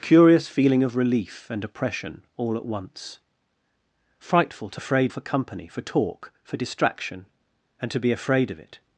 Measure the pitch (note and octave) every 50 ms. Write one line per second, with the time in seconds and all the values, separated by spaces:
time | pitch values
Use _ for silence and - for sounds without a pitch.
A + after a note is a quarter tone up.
0 | - - D#3+ E3 E3+ E3 E3 D#3+ D3 - - - C3+ C3+ C3 C3 C3 B2 A2+ B2
1 | B2+ B2 B2 A#2+ F#2+ - - - - - A#2 G#2 G2 - _ - C3+ A2+ - -
2 | - E2 D2+ - _ _ _ - A#2+ A#2 A2 A2 - A#2 A2 G2+ F#2+ - _ -
3 | - - - _ _ _ _ _ _ _ _ _ _ _ _ _ _ _ _ _
4 | _ _ _ _ - - - F3 E3+ - - - A2+ G2 - - - - C#3 C3
5 | C3 A#2 - C#3 - - - C3+ B2 - G#2 F2+ E2+ E2+ - A#2+ A#2 - - D3+
6 | A2+ F2 E2+ _ - - _ _ _ - - - B2+ - - - D#3 A#2+ - -
7 | - - F#2+ F#2 F#2 _ _ _ _ _ _ _ _ _ _ _ - A#2+ - B2
8 | A2 B2 A#2 - - - C3 C3 C3 - F#2 D#2 - _ - - _ _ _